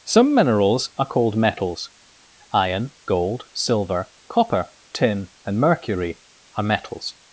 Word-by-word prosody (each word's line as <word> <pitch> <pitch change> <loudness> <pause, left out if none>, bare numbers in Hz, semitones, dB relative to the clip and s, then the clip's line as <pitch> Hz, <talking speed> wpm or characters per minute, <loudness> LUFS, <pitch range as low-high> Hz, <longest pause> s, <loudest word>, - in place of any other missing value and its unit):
Some 245 +6 +6
minerals 120 - +4
are 135 - +1
called 115 -5 +1
metals. 100 -6 0 0.6
Iron, 95 +8 +1
gold, 95 +8 -1
silver, 95 -6 -1 0.2
copper, - - +1 0.2
tin, 100 -3 0 0.2
and 100 +2 -2
mercury 115 - +1 0.3
are - - -2
metals. - - -3
105 Hz, 115 wpm, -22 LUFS, 95-130 Hz, 0.6 s, Some